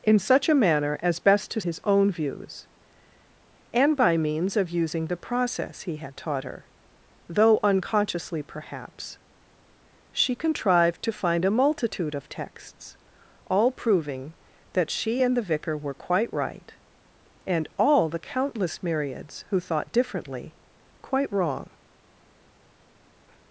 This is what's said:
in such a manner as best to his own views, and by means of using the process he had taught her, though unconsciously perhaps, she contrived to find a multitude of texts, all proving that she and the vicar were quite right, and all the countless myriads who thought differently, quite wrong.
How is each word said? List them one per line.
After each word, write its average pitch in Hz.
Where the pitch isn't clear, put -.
in 214
such 262
a 311
manner 151
as 175
best 202
to 226
his 170
own 202
views, -
and 277
by 175
means 160
of 190
using 165
the 170
process -
he 156
had 143
taught 139
her, -
though 214
unconsciously 190
perhaps, -
she -
contrived 180
to 226
find 170
a 196
multitude 226
of 143
texts, -
all 208
proving 151
that 170
she 247
and 247
the 240
vicar 160
were 143
quite 196
right, -
and 170
all 233
the 165
countless 254
myriads 151
who 190
thought -
differently, 156
quite 269
wrong. 170